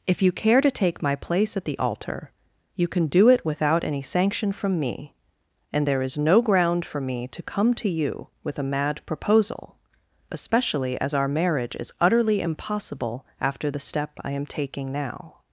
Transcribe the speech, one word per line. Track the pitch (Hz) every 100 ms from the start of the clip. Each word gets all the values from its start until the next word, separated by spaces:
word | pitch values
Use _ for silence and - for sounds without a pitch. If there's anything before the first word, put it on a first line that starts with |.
| -
If | 180
you | 185
care | 180 214 247
to | 277
take | - 185 -
my | 147
place | 143 - 175 220
at | 202
the | - -
altar, | 123 104 - - - _ _ _ _
you | - 170
can | 180 160
do | 175 226
it | 247
without | 160 147 151 165
any | - 143
sanction | 135 180 196 - 202
from | 190 196 180
me, | 135 - 147 _ _ _ _ _ _
and | 147 143
there | 135
is | 131 147
no | 151 202
ground | 233 190 170 175
for | - 147
me | 131 123 127
to | -
come | - - 226
to | 240 202
you | 160 143 - - _
with | - 147
a | 135
mad | 139 143 147
proposal, | - 160 - 220 208 - - _ _ _ _ _ _
especially | - - 233 - 147 131 127
as | 139
our | 143 139
marriage | 147 180 147 120
is | - - -
utterly | 175 233 220 208
impossible | - 156 - 208 - 139 120 123 _ _
after | 139 - 147
the | 139
step | - 151 151 -
I | 135
am | 139 143
taking | - 143 - 135
now. | 139 135 - 165 _ _